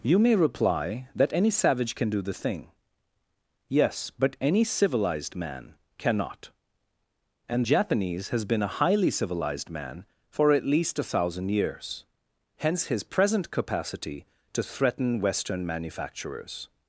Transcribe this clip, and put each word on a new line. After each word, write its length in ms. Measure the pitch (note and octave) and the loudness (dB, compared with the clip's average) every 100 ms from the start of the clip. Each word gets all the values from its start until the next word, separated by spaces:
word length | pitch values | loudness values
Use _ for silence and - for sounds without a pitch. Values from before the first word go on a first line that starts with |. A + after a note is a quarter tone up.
You 140 | A#2+ F#3+ | 4 4
may 180 | A#3 | 6
reply 720 | G#3+ D#3 - G2+ D#2+ D#2 A#2 B2+ | 6 4 4 2 4 0 -4 -8
that 160 | - C#3 | 2 2
any 200 | F3 G#3+ | 4 2
savage 420 | G3+ E3 B2 A#2+ | 4 2 2 -2
can 160 | - A2+ | 0 0
do 140 | G#2 | 0
the 100 | F#2+ | -2
thing. 420 | F#2 C3 F2 A1+ _ _ _ _ _ _ _ _ _ _ | -4 -4 -4 -10 _ _ _ _ _ _ _ _ _ _
Yes, 420 | C#3+ B2+ - - - | 2 2 0 -12 -2
but 180 | C3+ - | -2 0
any 220 | C#3 G3+ | 2 2
civilized 720 | A3 - G3 B2 G2 D#2 D2+ | 2 2 2 2 0 -2 -6
man 420 | F2+ D#2+ C2+ A1+ - _ - | -6 -6 -8 -14 -20 _ -4
cannot; 540 | B2+ G#2+ C#2+ - - _ _ _ _ _ _ _ _ _ - | 0 0 -2 -8 -18 _ _ _ _ _ _ _ _ _ -4
and 160 | B2 A2+ | -2 4
Japanese 640 | D#3 G#3 A#2+ F#2 F2 G2 | 2 4 0 0 -4 -2
has 160 | A#2+ G2+ | -4 0
been 160 | A2 | 0
a 200 | G2+ - | 0 0
highly 280 | D3+ G#3 F3 | 2 4 2
civilized 600 | - G2 F2 D2+ C#2+ - | 0 -2 -2 -2 -4 -8
man 360 | D#2+ C2+ D2 - _ _ | -10 -10 -12 -16 _ _
for 240 | - D3+ | 2 4
at 100 | C#3+ | 4
least 340 | C3+ D3+ E3 - | 2 0 0 -4
a 120 | B2+ | -2
thousand 400 | G2+ F2 F2 F#2+ | 0 0 -2 0
years. 560 | G#2 F2+ - - - _ _ _ _ _ _ | 0 0 -4 -12 -12 _ _ _ _ _ _
Hence 260 | D#3 E3+ - | -2 -2 -2
his 180 | A2+ | -4
present 480 | - - G3+ G#3 - | -2 0 2 2 -2
capacity 760 | - - F2+ E2 F2+ E2 C#2+ - _ _ | -4 -2 -4 -4 -8 -8 -8 -12 _ _
to 100 | - | -4
threaten 560 | - - C3+ - B2 A#2 | -4 0 0 2 -2 0
Western 460 | G2 F#2 - F#2 F2 | 0 -2 -4 -4 -2
manufacturers. 1040 | E2 E2 D#2+ D2+ - D2 C2+ - - - _ | -4 -6 -8 -10 -8 -10 -10 -10 -14 -16 _